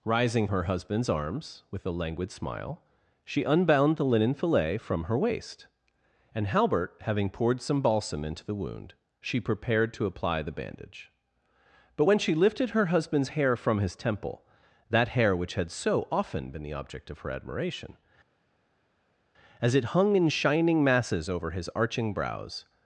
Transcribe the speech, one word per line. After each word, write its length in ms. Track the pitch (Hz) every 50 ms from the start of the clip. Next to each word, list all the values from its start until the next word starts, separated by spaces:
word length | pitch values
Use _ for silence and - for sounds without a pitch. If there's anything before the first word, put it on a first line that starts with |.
| _
Rising 440 | 110 113 117 123 120 113 120 104 95
her 160 | 101 92 87
husband's 460 | 87 95 87 - - 104 110 123 120
arms, 540 | 92 78 73 76 87 - - - - - _ _
with 120 | - 98 _
a 60 | 95
languid 380 | 87 87 85 80 82 80 92 98
smile 520 | - - - 67 58 52 50 - 156 - _ _ _ _ _ _ _ _ _
she 200 | - - 147 -
unbound 540 | 123 151 170 185 160 151 135 139 151 160 156
the 60 | 147
linen 300 | 135 120 110 107 120 139
fillet 440 | - - 170 151 104 80 80 92 113
from 260 | - - 95 85 82
her 140 | 82 113 131
waist; 480 | 196 240 - - - - - - - _ _ _ _ _ _ _ _ _ _ _ _ _ _
and 100 | 113 104
Halbert 520 | 98 123 190 233 202 123 87 90 - - _
having 300 | - 110 107 104 101 95
poured 300 | - - 120 117 127 127
some 220 | - - 147 139
balsam 420 | 135 123 110 107 - - - 76 76
into 200 | 76 80 - -
the 100 | - 104
wound, 400 | 101 90 62 57 55 50 - - _ _ _ _ _
she 200 | - - - 120
prepared 520 | - - 110 - - - 113 110 113 113 -
to 120 | - 113
apply 380 | 95 - - - 87 82 80 76
the 80 | 80
bandage; 580 | 71 - 60 50 50 - - - - - - _ _ _ _ _ _ _ _ _ _ _ _ _ _ _ _ _ _
but 80 | -
when 160 | 151 185 208
she 160 | 202 - - 160
lifted 380 | 156 180 214 214 - 262 214
her 160 | - 220 208
husband's 520 | 160 180 165 156 - - 143 135 - - 151
hair 160 | 143 131 123
from 220 | - - 123 110
his 180 | 101 101 87 -
temple 480 | - - 120 104 98 - 65 - - _ _ _ _ _ _ _ _ _ _
that 260 | 110 113 120 113 -
hair 180 | 127 113 104 95
which 200 | 87 90 87 -
had 180 | 104 87 82
so 380 | - - - 220 196 123 - -
often 380 | 151 185 202 - - 80 65 65
been 120 | 69 78
the 120 | 76 73 76
object 360 | 71 71 - - 65 _ -
of 100 | 78 -
her 100 | - 73
admiration, 680 | 65 67 - 65 69 95 160 180 - - - - - _ _ _ _ _ _ _ _ _ _ _ _ _ _ _ _ _ _ _ _ _ _ _ _ _ _ _ _ _ - - - _
as 120 | - 120 123
it 220 | 139 120 - -
hung 180 | 175 196 208 202
in 140 | 190 175 156
shining 560 | - - - 147 147 160 165 170 165 160 143
masses 420 | 135 127 123 117 - 107 85 78
over 260 | 98 90 87 82 80
his 180 | 82 92 82 -
arching 420 | - 101 113 113 - 131 113 107
brows! 540 | 95 - 69 62 55 50 52 - - - - _ _ _ _